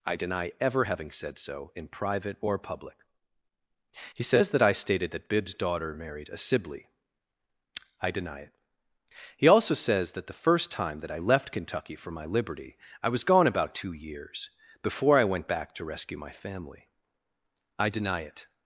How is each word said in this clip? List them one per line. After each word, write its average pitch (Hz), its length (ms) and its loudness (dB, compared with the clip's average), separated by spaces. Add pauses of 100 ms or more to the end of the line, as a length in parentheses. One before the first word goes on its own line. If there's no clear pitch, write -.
I 87 100 -2
deny 90 440 -2
ever 127 260 2
having 82 280 -4
said - 260 -8
so 69 380 -8
in 78 120 -10
private 101 540 -4
or 101 160 0
public. 71 400 -10 (1160)
He - 100 -6
says - 280 6
that 127 120 4
I 104 100 8
stated 90 380 0
that - 180 -10
Bibb's 104 260 0
daughter 82 400 -2
married 76 340 -10
a - 80 -10
Sibley. 85 500 -2 (1120)
I 92 100 0
deny 85 300 -6
it. 73 120 -18 (840)
He 139 100 4
also 208 260 8
says 98 380 2
that - 160 -10
the - 60 -14
first - 380 2
time 76 280 -4
that - 120 -8
I 78 80 -6
left 117 340 2
Kentucky 82 420 -6
for - 160 -14
my 78 160 -8
liberty, 80 500 -4 (260)
I - 60 0
was 120 140 0
gone 185 240 8
about 95 260 2
two 92 200 -6
years, 76 580 -10 (320)
before 143 340 4
I 123 80 6
went 92 220 0
back 82 280 -4
to 82 100 -10
rescue 76 340 -8
my 73 120 -12
family. 92 560 -12 (920)
I 104 100 2
deny 101 320 -2
it. - 260 -14 (180)